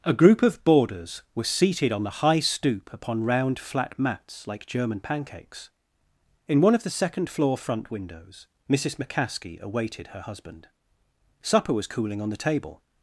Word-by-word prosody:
A 160 - +2
group 185 +9 +8
of 240 -2 +3
boarders 115 - +3
were 115 - -3
seated 175 -7 +2
on 105 0 -2
the 100 - -7
high 155 +1 +5
stoop 135 -8 -1
upon 115 -1 -5
round, 130 +1 +1
flat 130 -1 -5
mats 130 -5 -4
like 105 -1 -9
German 120 -5 -3
pancakes. 145 +6 -9 0.8
In 145 -2 +4
one 210 +5 +7
of 235 - +1
the 190 - -4
second 175 +1 -2
floor 135 -4 0
front 115 -3 -6
windows 90 -4 -12 0.2
Missus 140 +2 0
McCaskey 130 - -5
awaited 110 +2 -6
her - - -14
husband. 80 0 -15 0.7
Supper - - +2
was 105 - -3
cooling 105 -3 -5
on 105 - -4
the 105 - -5
table. 155 +2 -3
125 Hz, 165 wpm, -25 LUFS, 105-155 Hz, 0.8 s, group